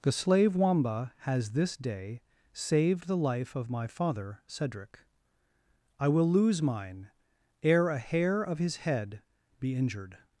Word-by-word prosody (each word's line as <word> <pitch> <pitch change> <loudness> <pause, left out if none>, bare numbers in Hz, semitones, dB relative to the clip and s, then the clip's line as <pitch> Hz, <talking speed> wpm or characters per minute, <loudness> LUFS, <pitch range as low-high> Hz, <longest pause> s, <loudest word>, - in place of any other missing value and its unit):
The 140 - +3
slave 190 - +4
Wamba 135 - +2
has 125 -5 -2
this 170 +9 0
day 115 -3 -8 0.3
saved 175 +3 +1
the 190 0 -1
life 130 -5 -2
of 125 -3 -5
my 120 -2 -4
father 110 - -5
Cedric, 115 -10 -8 1.0
I 140 - +1
will 165 +3 +5
lose 195 +2 +4
mine 100 -9 -4 0.5
ere 170 +2 +5
a 155 -4 -2
hair 170 - 0
of 180 -6 -4
his 170 -1 -2
head 110 -9 -4 0.4
be 130 -1 -3
injured." 105 -7 -4
140 Hz, 145 wpm, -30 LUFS, 115-175 Hz, 1.0 s, will